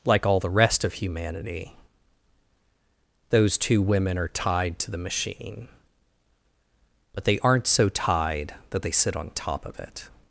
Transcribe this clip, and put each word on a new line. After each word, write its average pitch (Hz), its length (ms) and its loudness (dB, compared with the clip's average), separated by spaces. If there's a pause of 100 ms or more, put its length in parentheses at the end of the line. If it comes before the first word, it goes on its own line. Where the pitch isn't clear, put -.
Like 107 220 2
all 98 140 4
the 92 100 -2
rest 110 340 4
of 98 100 -2
humanity, 85 800 -8 (1500)
those 110 280 4
two 110 240 2
women 95 360 0
are 87 100 -2
tied 90 520 -2
to - 120 -6
the 95 60 -8
machine, 101 720 -8 (1500)
but - 120 -10
they 104 140 2
aren't 127 280 4
so 107 200 6
tied 80 640 -2 (180)
that 95 100 -4
they 87 100 -4
sit - 240 2
on 80 160 -8
top - 340 -6
of - 140 -12
it." - 300 -16 (220)